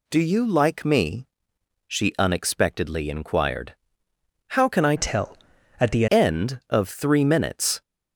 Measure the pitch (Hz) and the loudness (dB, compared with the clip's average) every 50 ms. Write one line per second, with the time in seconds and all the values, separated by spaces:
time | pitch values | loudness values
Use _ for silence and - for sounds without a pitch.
0 | _ _ - 160 165 160 185 226 247 226 190 151 143 160 160 - - 151 151 127 | _ _ 0 0 0 2 0 0 0 0 2 2 2 2 0 -2 -2 2 2 2
1 | 87 76 92 117 131 _ _ _ _ _ _ _ _ _ _ _ _ _ - - | 2 0 -4 -10 -12 _ _ _ _ _ _ _ _ _ _ _ _ _ -6 -2
2 | 104 98 - - 98 92 87 82 - - - - 104 87 _ - 87 76 80 82 | -2 -2 0 0 0 0 0 -2 -4 -6 0 0 0 0 _ -4 -6 -4 -4 -6
3 | 76 73 73 78 76 - - 85 76 69 64 62 60 - - _ _ _ _ _ | -6 -6 -6 -8 -6 -2 0 0 0 0 -2 -6 -10 -14 -18 _ _ _ _ _
4 | _ _ _ _ _ _ _ _ _ _ - 262 262 254 - 190 156 147 147 151 | _ _ _ _ _ _ _ _ _ _ 0 0 0 2 2 0 2 2 0 0
5 | - - - 107 98 - - _ _ _ _ _ _ _ _ - 127 110 - 113 | -2 -2 -2 -4 -4 -4 -10 _ _ _ _ _ _ _ _ -2 0 0 2 2
6 | 113 110 - 226 190 98 80 80 95 123 135 123 _ _ - 113 98 - - - | 2 4 4 4 4 2 0 -2 -4 -4 -6 -10 _ _ 0 0 0 -2 -6 -6
7 | - 143 147 147 139 139 160 156 92 64 - _ - - - - _ _ _ _ | 0 2 2 4 4 2 2 2 0 -4 -6 _ -4 -4 -4 -6 _ _ _ _
8 | _ _ _ | _ _ _